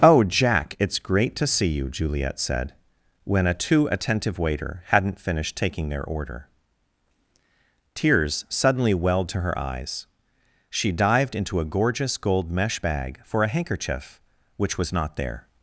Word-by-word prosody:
"Oh, 160 -7 +11
Jack, 115 +6 +3
it's - - +1
great 100 +7 +1
to 150 - 0
see 125 -8 +3
you!" 70 -4 -2
Juliet 70 0 -3
said, 65 +3 -2 0.5
when 95 -2 +2
a 90 - +3
too 150 - +3
attentive 100 0 -1
waiter 80 +2 -3
hadn't 100 -1 +3
finished 85 -6 -3
taking 80 -2 -2
their 70 -1 -5
order. 75 -6 -8 1.5
Tears 75 -1 +2
suddenly 125 -6 +3
welled 90 0 +1
to 95 - -3
her 90 -2 -2
eyes. 65 -1 -6 0.6
She - - +1
dived 115 +8 +3
into 95 -4 -2
a 80 - -2
gorgeous 120 - 0
gold 95 -4 0
mesh 95 +6 -1
bag 65 -6 -4
for 110 -1 0
a 110 - +2
handkerchief, 105 - -4 0.3
which - - -2
was - - -2
not - - -2
there. - - -6
95 Hz, 155 wpm, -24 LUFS, 75-110 Hz, 1.5 s, Oh